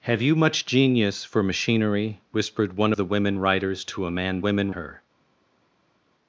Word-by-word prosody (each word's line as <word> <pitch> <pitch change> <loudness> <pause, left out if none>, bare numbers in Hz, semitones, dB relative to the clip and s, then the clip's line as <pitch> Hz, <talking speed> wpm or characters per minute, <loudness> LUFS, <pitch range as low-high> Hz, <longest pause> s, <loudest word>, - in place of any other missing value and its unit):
"Have 120 -2 0
you 145 +6 +4
much 155 -1 +2
genius 125 -6 +2
for 110 - -1
machinery?" 105 +1 0
whispered 110 -3 -2
one 105 +2 +2
the 100 -2 -2
women 100 +1 0
writers 95 0 0
to 95 -3 -6
a - - -5
man 90 +1 -3
women 100 +1 0
her. 85 -6 -12
105 Hz, 155 wpm, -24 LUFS, 95-110 Hz, -, you